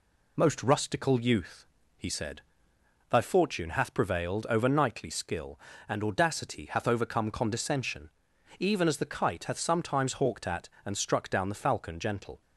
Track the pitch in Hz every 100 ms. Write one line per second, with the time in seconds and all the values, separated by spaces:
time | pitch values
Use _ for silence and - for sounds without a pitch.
0 | _ _ _ - 165 - 113 147 - 139
1 | - 127 120 110 - - - _ _ _
2 | 90 - 76 73 _ _ _ _ _ _
3 | _ 123 - 190 156 - 82 104 127 -
4 | 98 87 87 101 - 117 127 147 135 -
5 | 80 - - 85 69 71 - - - 107
6 | 107 98 165 - - - 76 113 127 117
7 | 117 117 107 - 117 113 - 143 117 76
8 | 76 _ _ _ _ - 185 208 165 143
9 | 143 - 147 87 - 104 - 170 - 139
10 | 131 - 135 104 95 90 - - 104 101
11 | - 139 - 101 95 104 147 113 - 82
12 | 110 101 - - _